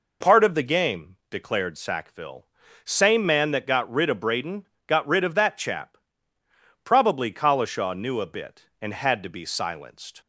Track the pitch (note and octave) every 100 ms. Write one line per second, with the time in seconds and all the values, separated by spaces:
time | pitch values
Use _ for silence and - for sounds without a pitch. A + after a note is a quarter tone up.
0 | _ _ F3+ A3 G#3 D#3 B2 E3+ E3 F2+
1 | D2+ F#2 _ G2+ - A2 F2+ D#2 - E2+
2 | - - D#2 C2 _ _ _ - - -
3 | G3 A3+ F#3+ D3+ D3+ C#3 C3 C3 G2+ A#2+
4 | D#3+ A2 A2 A#2+ D3 G3+ - _ - D#3
5 | C#3+ F3+ F3+ E3 G#3 - - E2+ - _
6 | _ _ _ _ _ _ _ _ - B3
7 | A3+ C#3 A#2+ - D3 C#3 A2+ - F#2+ F#2
8 | A#2+ A#2+ F#2 G2+ C#2+ _ _ _ G#2+ G2
9 | C#3 A2+ F2+ F2 E2 - F2 D#2+ C2 -
10 | - -